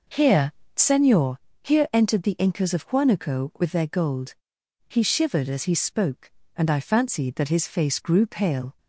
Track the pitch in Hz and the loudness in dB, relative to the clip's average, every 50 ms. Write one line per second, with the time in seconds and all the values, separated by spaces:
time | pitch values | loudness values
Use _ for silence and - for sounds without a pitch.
0 | _ _ - - 302 277 202 156 139 147 _ - - - _ - - - 277 277 | _ _ -2 2 4 4 4 4 2 0 _ -12 -20 -10 _ -2 0 2 2 4
1 | 285 269 233 170 139 131 127 - _ - - _ _ - 294 302 294 - - 226 | 4 4 4 4 2 0 -4 -8 _ -20 -20 _ _ 0 2 2 2 2 2 0
2 | 220 - - 196 - 214 185 - 190 190 175 - 190 175 - 156 - - - 269 | 2 2 0 0 0 -2 -2 0 -2 -2 0 -2 -4 -2 -2 -4 -4 -2 -2 2
3 | 285 269 208 - - 151 131 131 131 147 _ - 180 165 - 170 160 151 - 185 | 2 2 2 0 -2 -4 -4 -4 -4 -6 _ -4 -4 -2 -2 -4 -4 -2 -2 -2
4 | 170 147 135 131 131 - - _ _ _ _ _ _ _ _ _ _ _ - 240 | -2 -2 -2 -4 -8 -10 -14 _ _ _ _ _ _ _ _ _ _ _ -2 0
5 | 220 - - - 320 294 - 156 131 127 135 135 - 185 175 - - - _ 220 | 0 0 0 0 0 0 0 -2 -2 -2 -6 -4 -2 -2 -2 -2 -2 -4 _ -2
6 | 202 147 131 _ - - _ - - _ _ - 165 156 151 143 - - 214 226 | -2 -2 -4 _ -16 -20 _ -20 -20 _ _ -2 0 0 0 -2 0 0 0 0
7 | 262 247 - - 135 127 - - 147 139 165 170 - - - 180 156 143 - - | 0 0 -4 -4 -4 -4 -2 -4 -2 0 0 -2 -2 -4 -4 -2 -2 -2 -2 -6
8 | - - 165 190 226 - - - 208 175 139 131 123 131 - _ _ | -2 0 2 2 2 0 -2 -4 -2 -2 -2 -2 -6 -8 -14 _ _